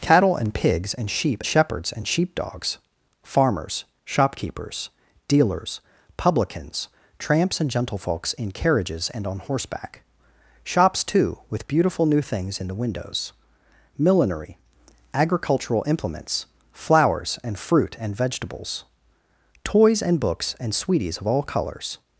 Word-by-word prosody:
Cattle 180 +3 +7
and 110 -7 -2
pigs 95 -2 0
and 115 -5 -5
sheep 110 -1 0
shepherds 155 - +2
and 110 -2 -9
sheepdogs; 175 +1 -2 0.5
farmers, - - +1 0.2
shopkeepers, - - -1 0.4
dealers, 145 -10 +2 0.4
publicans, - - 0 0.3
tramps, 165 +4 +2
and 155 - +1
gentlefolks 100 -9 -2
in 105 -6 -6
carriages 95 - 0
and 105 -5 -7
on 95 +1 -5
horseback; 135 +1 -6 0.6
shops, - - +4
too, - - +1
with 110 +1 -6
beautiful 165 +2 +2
new 150 -1 +4
things 95 -7 -5
in 95 - -6
the 95 +5 -7
windows; 110 -8 -4 0.7
millinery, 145 - +2 0.5
agricultural 145 - +1
implements, 120 - -2 0.2
flowers 160 -3 +3
and 110 -5 -6
fruit 165 -5 +2
and 105 -3 -5
vegetables; 125 +3 -4 0.8
toys 220 +1 +6
and 170 -4 +2
books - - -1
and 115 -4 -4
sweeties 100 - 0
of 100 - -11
all 135 +6 +2
colours. - - -5
125 Hz, 120 wpm, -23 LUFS, 100-160 Hz, 0.8 s, Cattle